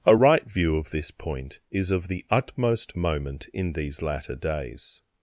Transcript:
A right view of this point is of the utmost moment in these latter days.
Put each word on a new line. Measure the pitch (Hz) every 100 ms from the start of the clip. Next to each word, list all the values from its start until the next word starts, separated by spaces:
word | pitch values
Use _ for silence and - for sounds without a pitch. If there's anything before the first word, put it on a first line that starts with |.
A | -
right | 113 131 160 -
view | 98 85 78
of | 78
this | 78 76
point | - 85 67 67 - _
is | 98 92
of | 92 90
the | 92 -
utmost | 117 - - 120 117 -
moment | 87 87 76 69 67 -
in | - 92
these | 78 73 71
latter | 80 71 - 67
days. | 80 78 62 55 - - _ _